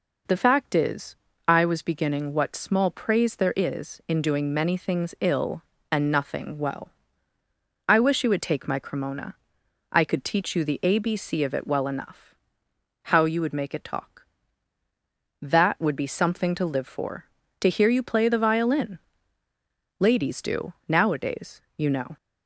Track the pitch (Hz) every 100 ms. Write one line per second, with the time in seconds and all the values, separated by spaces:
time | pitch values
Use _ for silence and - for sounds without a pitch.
0 | _ _ - 185 247 277 _ 170 107 107
1 | - - _ _ - 165 170 165 - 156
2 | 151 143 147 147 147 - - 190 190 -
3 | - 220 233 - 185 - 165 - - -
4 | - 165 151 147 143 147 165 180 - 175
5 | 170 - 180 135 - 165 _ _ _ 151
6 | 147 147 143 147 135 147 143 - - _
7 | _ _ _ _ _ _ _ _ - 220
8 | 247 269 233 185 - 143 - 139 - 143
9 | 135 139 - - _ _ _ _ _ -
10 | 156 147 - 202 - 175 151 143 180 214
11 | 220 214 - 160 139 143 - 143 135 135
12 | - - _ _ _ _ _ _ _ _
13 | - 165 160 165 156 147 143 147 - -
14 | - - _ _ _ _ _ _ _ _
15 | _ _ _ _ 143 165 185 - 160 139
16 | 143 - 175 180 180 175 175 139 135 -
17 | - - _ _ _ _ 185 - 214 247
18 | 247 220 226 226 220 226 233 294 240 180
19 | _ _ _ _ _ _ _ _ _ _
20 | 196 240 147 - - - - - - 160
21 | 208 156 - - - - _ - 147 135
22 | - - _ _